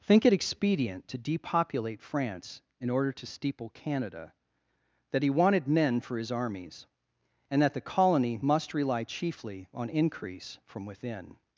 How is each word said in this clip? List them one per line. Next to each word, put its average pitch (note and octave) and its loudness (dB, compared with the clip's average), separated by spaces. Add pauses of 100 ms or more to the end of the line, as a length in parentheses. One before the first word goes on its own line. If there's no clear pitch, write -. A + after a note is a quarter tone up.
think G#3+ 6
it A#3+ 10
expedient C#3+ -2
to C3 -6
depopulate B2+ -2
France A2+ -6 (180)
in B2 -4
order C3+ 0
to - -14
steeple B2+ -8
Canada; G2+ -6 (800)
that C3+ 0
he C#3+ 2
wanted E3+ 4
men C#3+ 4
for A#2+ -6
his A2+ -6
armies; G#2 -6 (640)
and C#3 4
that C#3+ 2
the B2+ -4
colony C3+ 2
must D3 0
rely C3+ 0
chiefly G#2 -8
on A#2+ -6
increase D3+ -2
from G2+ -12
within. G2 -10 (240)